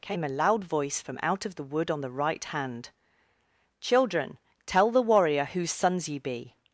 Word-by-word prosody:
Came 200 -5 -5
a 140 -3 -4
loud 205 +8 +3
voice 150 -5 -2
from 135 - -11
out 185 +7 -1
of 215 - -6
the 155 - -10
wood 155 +4 -2
on 155 -3 -3
the 135 - -6
right 145 +5 -2
hand: 130 -6 -6 0.9
"Children, 245 - +2 0.3
tell 190 +3 +5
the 255 +2 +5
warrior 185 - +4
whose 170 +2 -3
sons 180 -3 0
ye 145 -1 -6
be!" 125 -3 -8
160 Hz, 185 wpm, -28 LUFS, 140-190 Hz, 0.9 s, tell